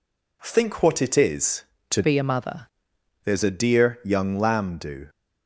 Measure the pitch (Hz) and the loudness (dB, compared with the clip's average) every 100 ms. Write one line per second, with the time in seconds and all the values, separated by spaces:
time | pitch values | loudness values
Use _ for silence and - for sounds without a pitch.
0 | _ _ _ _ - - 226 - 170 147 | _ _ _ _ -2 0 0 2 0 2
1 | 127 - 110 73 - - _ _ _ - | 0 2 2 0 -4 -6 _ _ _ -2
2 | 98 139 135 127 - 165 - _ _ _ | 0 0 0 -2 -4 -12 -18 _ _ _
3 | _ _ - 98 104 90 120 120 120 117 | _ _ -4 0 0 0 2 4 4 0
4 | 98 98 95 98 110 110 95 82 76 67 | -2 -2 0 -2 0 0 -4 -8 -12 -14
5 | 73 _ _ _ | -16 _ _ _